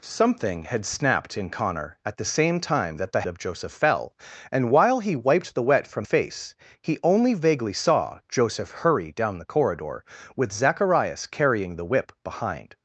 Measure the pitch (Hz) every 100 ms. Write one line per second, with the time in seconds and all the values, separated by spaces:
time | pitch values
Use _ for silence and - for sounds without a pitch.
0 | - - 233 240 107 85 80 120 98 -
1 | 139 95 - 110 90 - 104 82 76 -
2 | 104 - 107 - 160 175 170 147 87 78
3 | 95 110 90 87 95 85 87 - 151 90
4 | 58 _ - - - 131 120 139 214 254
5 | 208 139 123 175 - - 123 139 - 120
6 | 107 156 - - - _ - - - 156
7 | 165 202 247 208 160 147 110 - - 143
8 | 65 - _ - 117 - 98 - 170 135
9 | 78 78 110 90 82 151 123 82 76 58
10 | _ - - - 120 104 135 170 196 165
11 | 101 - - - 143 110 90 82 87 127
12 | - _ 90 - 110 73 52 -